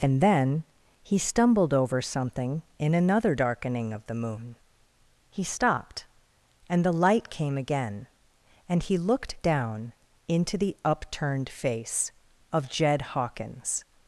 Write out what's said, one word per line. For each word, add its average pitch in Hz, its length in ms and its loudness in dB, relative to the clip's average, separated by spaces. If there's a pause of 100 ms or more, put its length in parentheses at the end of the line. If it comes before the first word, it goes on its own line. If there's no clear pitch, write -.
And 135 180 4
then 151 440 4 (400)
he 202 140 0
stumbled 214 560 4
over 131 280 2
something 131 640 -4 (160)
in 151 140 2
another 185 420 4
darkening 120 600 -2
of 107 160 -10
the 113 80 -6
moon. 117 420 -6 (720)
He 190 140 -6
stopped, - 640 -2 (640)
and 175 160 2
the 175 100 2
light 190 360 2
came 143 280 -4
again, 123 500 -4 (600)
and 175 140 2
he 190 160 0
looked 208 460 -2
down 117 500 -2 (340)
into 170 300 0
the 196 260 0
upturned 139 680 -2
face - 600 -4 (400)
of 147 180 -2
Jed 147 320 2 (120)
Hawkins. 117 720 -6 (240)